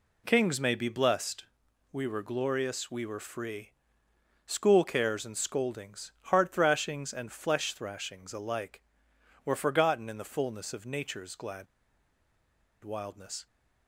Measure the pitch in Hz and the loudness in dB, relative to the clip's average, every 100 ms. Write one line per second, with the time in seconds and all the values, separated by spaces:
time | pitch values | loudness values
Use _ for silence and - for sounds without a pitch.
0 | _ _ - 233 208 131 127 113 117 117 | _ _ 4 4 6 2 2 2 -2 4
1 | 127 104 - - _ _ _ _ _ 139 | 4 4 -2 -10 _ _ _ _ _ -6
2 | 131 107 104 120 131 131 131 - - 120 | -4 -4 -4 -2 0 0 -2 -4 -6 -6
3 | 110 104 - - 117 104 104 _ _ _ | -6 -8 -10 -8 -6 -8 -12 _ _ _
4 | _ _ _ _ - - 208 196 160 131 | _ _ _ _ -10 2 8 8 6 2
5 | 113 107 117 107 - 143 127 113 101 107 | 2 0 -6 -6 -2 0 -2 -4 -12 -14
6 | - _ - 185 180 - 156 151 - 147 | -18 _ 2 4 4 4 4 4 0 -6
7 | 139 131 117 - - 151 - - 104 101 | -6 -8 -10 -6 0 0 0 -6 -8 -8
8 | - 95 92 107 107 117 98 - _ _ | -10 -12 -12 -8 -4 -4 -4 -12 _ _
9 | _ _ _ _ - 131 147 139 160 131 | _ _ _ _ -2 0 2 4 4 2
10 | 113 107 104 - 131 107 - 117 113 143 | -4 -10 -6 -2 -2 -4 -8 -10 -6 -6
11 | 139 107 92 - 117 95 95 _ _ _ | -6 -10 -12 -10 -10 -10 -14 _ _ _
12 | _ _ _ _ _ _ _ _ 104 107 | _ _ _ _ _ _ _ _ -8 -8
13 | 101 98 95 - - _ _ _ | -8 -12 -12 -12 -14 _ _ _